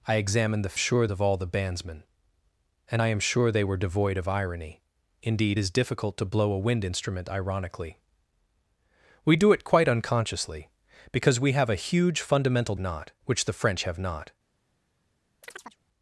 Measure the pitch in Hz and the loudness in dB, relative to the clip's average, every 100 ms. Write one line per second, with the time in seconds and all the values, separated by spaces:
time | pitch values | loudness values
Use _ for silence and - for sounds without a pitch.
0 | - 110 101 113 110 107 95 - - 123 | 2 0 2 2 2 0 -2 -4 0 2
1 | 113 95 101 95 90 98 95 87 85 78 | 2 2 0 0 -2 -2 -2 -6 -10 -14
2 | _ _ _ _ _ _ _ _ _ 117 | _ _ _ _ _ _ _ _ _ 0
3 | 113 107 - 120 117 107 98 95 98 95 | 0 0 0 2 2 2 0 0 0 0
4 | 101 95 87 98 95 87 78 - _ _ | 0 0 -2 -2 -2 -6 -12 -16 _ _
5 | _ _ 117 107 104 101 95 127 123 117 | _ _ -4 0 2 2 2 0 0 -4
6 | 107 - 98 107 104 98 107 120 95 - | -6 -4 -2 0 0 0 0 -2 -2 -6
7 | - 92 90 95 95 95 92 - 80 - | -6 -8 -6 -6 -4 -4 -6 -10 -12 -14
8 | _ _ _ _ _ _ _ _ _ _ | _ _ _ _ _ _ _ _ _ _
9 | _ _ - 165 208 190 - 170 147 117 | _ _ 2 6 6 4 4 4 4 0
10 | - 117 110 90 - 78 - _ _ - | 0 0 0 -4 -6 -10 -14 _ _ -20
11 | - 120 151 120 139 135 120 98 - 175 | -6 2 2 4 2 2 2 0 0 2
12 | 175 160 - 139 131 123 113 98 95 80 | 2 0 0 2 4 2 0 -4 -4 -6
13 | - _ - 123 - 98 117 90 92 85 | -10 _ -4 -2 -2 0 -2 0 -4 -4
14 | 92 80 - _ _ _ _ _ _ _ | -6 -6 -12 _ _ _ _ _ _ _
15 | _ _ _ _ - - 240 _ _ _ | _ _ _ _ -20 -20 -20 _ _ _